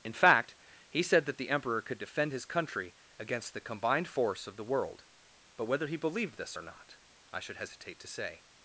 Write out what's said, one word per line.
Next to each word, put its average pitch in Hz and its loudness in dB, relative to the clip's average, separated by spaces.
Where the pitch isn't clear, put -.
In 113 -8
fact, 143 8
he - 2
said 160 6
that 139 -4
the 131 -6
Emperor 127 2
could 117 -6
defend 147 -2
his 131 -6
country 107 -2
against 117 -6
the 107 -6
combined 120 0
force 110 0
of 101 -12
the 110 -8
world; 113 -2
but 113 -2
whether 143 0
he 156 -4
believed 160 -2
this - -8
or 80 -8
not, - -18
I 92 -6
should 95 -10
hesitate - -12
to - -14
say. 87 -8